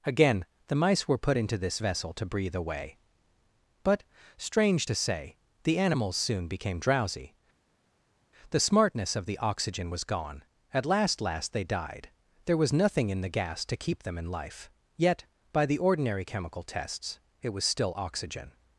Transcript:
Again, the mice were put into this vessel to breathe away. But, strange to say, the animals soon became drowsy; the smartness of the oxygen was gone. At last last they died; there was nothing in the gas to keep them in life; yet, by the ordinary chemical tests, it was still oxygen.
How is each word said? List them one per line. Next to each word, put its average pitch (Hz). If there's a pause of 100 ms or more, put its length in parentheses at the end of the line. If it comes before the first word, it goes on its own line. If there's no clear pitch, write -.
Again, 127 (220)
the 143
mice 180
were 131
put 139
into 113
this 90
vessel 90
to 110
breathe 95
away. 78 (840)
But, 202 (320)
strange 208
to 110
say, - (260)
the 160
animals 147
soon 92
became 90
drowsy; 123 (1160)
the 156
smartness 190
of 101
the 98
oxygen 98
was 87
gone. 76 (280)
At 135
last 196
last 85
they 104
died; - (360)
there 170
was 147
nothing 156
in 95
the 92
gas 85
to 117
keep -
them 87
in 85
life; - (280)
yet, 170 (260)
by 151
the 143
ordinary 139
chemical 87
tests, - (200)
it 123
was 98
still 98
oxygen. 90 (280)